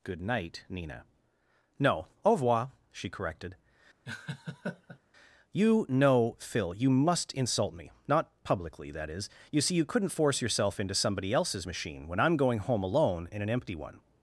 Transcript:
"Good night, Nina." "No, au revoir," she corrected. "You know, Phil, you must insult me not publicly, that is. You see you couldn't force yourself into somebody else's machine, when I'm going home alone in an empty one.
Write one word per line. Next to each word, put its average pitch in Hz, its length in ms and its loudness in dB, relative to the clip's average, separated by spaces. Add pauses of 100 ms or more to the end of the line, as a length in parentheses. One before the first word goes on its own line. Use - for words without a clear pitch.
"Good 85 180 -8
night, 95 460 -6
Nina." 80 380 -10 (720)
"No, 110 300 2 (180)
au 202 60 8
revoir," 127 400 2 (200)
she - 180 -8
corrected. 87 460 -8 (2000)
"You 220 380 4
know, 127 500 6
Phil, 92 360 -2
you 123 140 2
must 143 440 2
insult 113 400 0
me 85 180 -16 (160)
not 151 240 0 (120)
publicly, 80 480 -4
that 78 180 -8
is. 90 200 -8 (220)
You 151 100 2
see 180 140 0
you 165 100 2
couldn't 196 240 -2
force 147 340 0
yourself 104 380 0
into 98 160 -4
somebody 95 380 0
else's 120 340 -2
machine, 76 420 -8
when 87 120 -4
I'm 160 180 4
going 127 220 2
home 104 240 0
alone 92 480 0
in 104 100 -8
an 104 80 -2
empty 113 260 -4
one. 67 260 -12 (220)